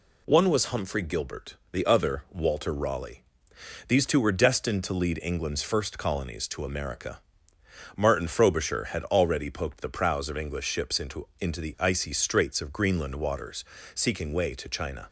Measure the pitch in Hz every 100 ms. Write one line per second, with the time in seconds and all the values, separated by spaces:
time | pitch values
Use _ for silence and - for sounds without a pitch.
0 | _ _ - 156 190 143 - 120 95 110
1 | 80 82 69 53 - - _ 92 - 113
2 | 80 69 - 92 80 76 90 71 69 65
3 | 64 57 _ _ _ - - - - 127
4 | - 143 107 95 123 123 - 101 92 92
5 | 90 78 85 87 78 73 - 107 101 -
6 | 85 71 65 55 - - 69 71 69 60
7 | - - _ _ _ _ _ - - -
8 | 110 90 85 - 110 80 - 58 50 -
9 | - 98 85 76 71 - 80 - - -
10 | 87 73 69 73 76 71 - - - -
11 | 69 - - _ 90 85 80 - 95 92
12 | 80 69 - 107 82 - 76 71 98 90
13 | 69 67 73 69 58 - - - - -
14 | - 95 78 80 80 69 - - 76 62
15 | -